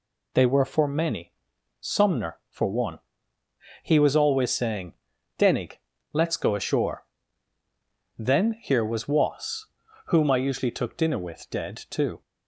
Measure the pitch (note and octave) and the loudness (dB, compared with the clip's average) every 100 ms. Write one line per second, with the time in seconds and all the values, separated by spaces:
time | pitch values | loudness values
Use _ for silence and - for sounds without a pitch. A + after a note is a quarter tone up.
0 | _ _ _ - B2+ C#3 C3 - D3 D3 | _ _ _ 2 4 4 2 0 0 0
1 | D#3+ G2 - _ _ _ _ _ - - | -2 -4 -10 _ _ _ _ _ -8 2
2 | G#3 C#3+ E2+ - _ - G#2 A2 G#2+ D#2+ | 2 2 -2 -6 _ -4 -2 -2 -4 -8
3 | _ _ _ _ _ _ - - - D#3 | _ _ _ _ _ _ -20 -20 0 4
4 | D3 D3 D3 C3+ B2+ - A#2 G#2 F2+ _ | 4 4 2 2 0 -2 -2 -4 -8 _
5 | _ _ _ - G3 C3 F2 - _ _ | _ _ _ 0 2 2 -4 -14 _ _
6 | _ D3+ E3 - A#2 G2+ - B2+ F#2+ D#2 | _ -4 -2 0 0 0 0 0 0 -4
7 | _ _ _ _ _ _ _ _ _ _ | _ _ _ _ _ _ _ _ _ _
8 | _ - A2 C#3+ A3 A3 - B2+ A2 A2+ | _ -6 0 2 2 -2 0 0 0 -4
9 | - D3 G2 - - - - _ _ - | 0 0 0 -4 -12 -12 -14 _ _ -20
10 | - E3 D3+ C3 C3+ C3 B2 - B2 - | 0 2 2 2 0 -2 -4 -2 -6 -2
11 | D#3+ A#2+ F2 E2 - G#2+ E2+ A2 - - | -2 -2 -6 -10 -8 -6 -6 -10 -10 -4
12 | C#3 E2 _ _ | -4 -4 _ _